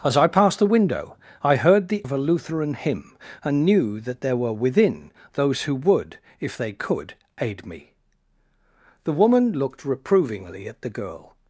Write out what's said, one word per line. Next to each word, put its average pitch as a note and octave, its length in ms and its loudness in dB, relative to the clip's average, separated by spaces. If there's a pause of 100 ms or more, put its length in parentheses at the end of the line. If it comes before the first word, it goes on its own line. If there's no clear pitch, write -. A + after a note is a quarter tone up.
As C3 140 2
I D3 100 6
passed G3 300 4
the G#3 80 4
window G3 500 0 (280)
I C#3+ 140 4
heard F3+ 300 4
the G#3 180 -4
of B2+ 100 -10
a C#3 60 -2
Lutheran D#3 560 -2
hymn, A2+ 420 -6 (280)
and C#3+ 220 0
knew C3 360 2
that B2 180 -10
there C3 160 -2
were A#2+ 180 -2
within A#2+ 580 0 (220)
those C#3+ 300 -2
who C#3+ 120 -4
would, C3 440 0 (200)
if - 180 -8
they A2 160 -6
could, - 400 -6 (260)
aid A2 260 -6
me." E2 280 -16 (1120)
The D#3+ 80 -2
woman A#3 400 2
looked C3+ 320 -6
reprovingly G#2+ 800 -2
at A2+ 140 -14
the B2+ 80 -8
girl. F#2 460 -12 (140)